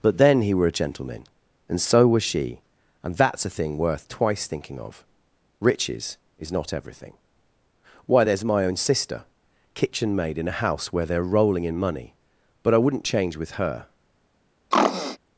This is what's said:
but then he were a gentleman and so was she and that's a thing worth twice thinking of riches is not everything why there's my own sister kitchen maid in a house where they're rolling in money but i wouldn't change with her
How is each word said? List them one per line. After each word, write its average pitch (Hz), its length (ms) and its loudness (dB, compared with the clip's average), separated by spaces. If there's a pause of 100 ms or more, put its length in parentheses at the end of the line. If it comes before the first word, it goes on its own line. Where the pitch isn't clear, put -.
but 104 160 2
then 139 240 6
he 101 120 2
were 90 140 4
a 82 40 2
gentleman 65 540 -6 (440)
and 87 100 -2
so 120 280 6
was 113 160 2
she 64 380 -4 (420)
and 85 120 -6
that's 123 300 2
a 101 40 -4
thing 78 280 -4
worth 80 300 -2
twice 107 400 -2
thinking 73 320 -10
of - 260 -16 (540)
riches - 580 -2 (220)
is 78 120 -10
not 85 220 -4
everything 69 400 -12 (960)
why 123 160 6
there's 104 220 2
my 104 200 2
own 92 140 0
sister - 480 -2 (480)
kitchen 107 420 -2
maid 80 220 -2
in 82 100 -4
a 90 60 -4
house 87 400 -4
where 85 120 0
they're 85 180 -2
rolling 95 420 2
in 82 120 -2
money 85 380 -6 (480)
but 113 120 2
i 117 40 6
wouldn't 127 260 2
change 90 320 -2
with 80 160 -8
her 78 360 -4 (1500)